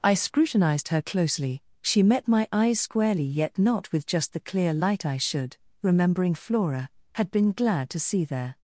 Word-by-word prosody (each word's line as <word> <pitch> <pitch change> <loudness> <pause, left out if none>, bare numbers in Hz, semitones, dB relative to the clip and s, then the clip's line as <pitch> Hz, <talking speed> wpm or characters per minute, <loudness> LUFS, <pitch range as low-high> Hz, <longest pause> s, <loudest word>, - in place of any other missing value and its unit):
I 200 0 +5
scrutinized 195 - +2
her 160 -1 0
closely. 145 -8 -2 0.2
She 205 - +4
met 225 +5 +4
my 220 -2 +3
eyes 225 +1 +3
squarely, 215 -9 0
yet 155 +5 -3
not 220 +2 +1
with 155 -2 -2
just 160 -5 -1
the 165 - -5
clear 180 -2 -1
light 180 +1 -1
I 135 -2 -3
should, 130 -1 -3 0.2
remembering 180 -2 +2
Flora, 155 - -2 0.3
had 220 -6 -2
been 210 -1 +3
glad 195 - -1
to 165 - -6
see 175 +3 0
there. 130 -3 -7
180 Hz, 180 wpm, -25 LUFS, 150-210 Hz, 0.3 s, I